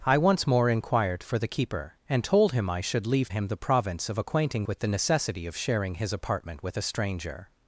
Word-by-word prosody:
I 130 +1 +6
once 185 +2 +4
more 125 -2 +5
inquired 110 -5 +1
for - - -2
the - - -2
keeper, - - -4
and 130 -4 +1
told 205 +1 +5
him 105 -8 0
I 90 0 -3
should 110 +3 -1
leave 130 0 +1
him 100 +2 -3
the - - -4
province 100 -11 0
of - - -4
acquainting 135 -10 -1
With 105 - -4
the 110 - -1
necessity 100 - +1
of 85 -3 -8
sharing 100 -7 -1
his 105 0 -3
apartment 85 -4 -5
with 90 +1 -6
a - - -2
stranger. 100 -5 -4
110 Hz, 220 wpm, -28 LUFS, 95-130 Hz, -, I